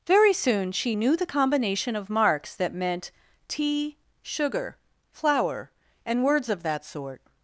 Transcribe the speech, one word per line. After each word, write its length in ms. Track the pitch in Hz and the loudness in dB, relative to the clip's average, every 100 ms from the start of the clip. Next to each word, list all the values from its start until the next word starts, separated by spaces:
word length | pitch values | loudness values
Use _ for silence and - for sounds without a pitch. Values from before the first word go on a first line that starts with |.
| - | 4
Very 260 | 392 427 | 6 6
soon 380 | 370 262 208 185 | 4 0 0 -2
she 260 | - 247 | -4 -2
knew 240 | 214 226 330 | 0 2 2
the 100 | 359 | 0
combination 680 | 285 269 277 220 196 - | 0 2 2 0 -2 -4
of 160 | 220 196 | -6 -4
marks 440 | 220 208 151 - | 2 2 2 -4
that 200 | - 180 | -4 -4
meant 380 | 180 180 180 - _ _ _ - | -2 -2 -2 -8 _ _ _ -12
"tea," 500 | - 294 294 294 - _ _ | -4 -2 0 -4 -8 _ _
"sugar," 560 | - - 294 185 98 - _ _ _ | -10 -4 -2 -2 -6 -10 _ _ _
"flour," 600 | - 302 285 180 120 120 _ _ _ | -2 0 2 0 -4 -10 _ _ _
and 200 | - 240 | -4 0
words 240 | 262 294 233 | 2 2 0
of 140 | 185 | -2
that 200 | 165 151 | -2 -4
sort. 380 | - 151 139 131 _ _ | -6 -10 -10 -12 _ _